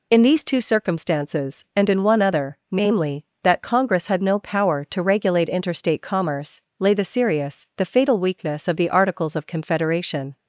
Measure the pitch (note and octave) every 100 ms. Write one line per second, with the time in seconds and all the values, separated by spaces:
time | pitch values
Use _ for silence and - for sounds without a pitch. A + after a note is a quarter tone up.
0 | _ A3+ A#3+ D#4 - C4 - G#3+ - E3
1 | - D#3 D3 D3+ C3+ - - - G3+ F#3+
2 | G3+ A3 G3 E3 C#3 - _ F#3+ G#3 G3+
3 | D3+ C#3+ _ _ F3+ F3 - A#3+ C4 F3+
4 | - F#3 F#3+ G3+ - G3+ G3 C#3+ D3 -
5 | F3+ G3+ G3 F3 E3 F3+ F3+ E3+ F3 D3+
6 | - F#3+ F3 C#3 D3+ - _ _ F#3+ G#3
7 | F#3+ B3 A#3+ D3+ C#3+ - - - F#3 B3
8 | C4+ G#3+ F#3 F#3 D#3 D3+ - E3 E3+ F3+
9 | F#3+ - D#3+ D#3 - E3 - D#3+ D#3+ E3+
10 | - D3 C3+ C#3